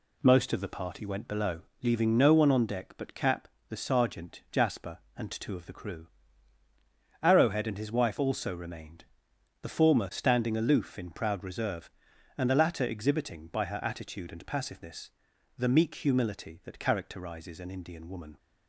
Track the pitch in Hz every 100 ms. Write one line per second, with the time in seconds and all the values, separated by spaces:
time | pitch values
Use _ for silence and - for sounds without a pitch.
0 | _ _ - 127 - 95 92 - 92 -
1 | 101 101 107 107 104 85 - _ 120 113
2 | 113 113 139 160 147 131 113 95 - -
3 | - - 135 - - _ _ 110 - 127
4 | 120 - 87 - _ 135 113 - 87 82
5 | _ - 104 - - 92 85 - 107 82
6 | 82 _ _ _ _ _ _ _ _ _
7 | _ _ 165 185 120 104 107 98 107 117
8 | 120 104 139 131 107 87 85 85 78 80
9 | - _ _ _ _ _ 123 - 160 135
10 | 98 - 135 123 113 110 117 147 - -
11 | 90 - 110 98 95 90 110 85 - _
12 | _ _ _ - 127 131 160 - 123 110
13 | 113 151 - 85 82 113 90 101 113 -
14 | 107 - 87 85 - 143 127 - 85 -
15 | - _ _ _ _ - 123 135 170 -
16 | 143 127 113 101 - 82 - - - 104
17 | - - 90 82 82 80 90 92 87 82
18 | 82 90 78 76 _ _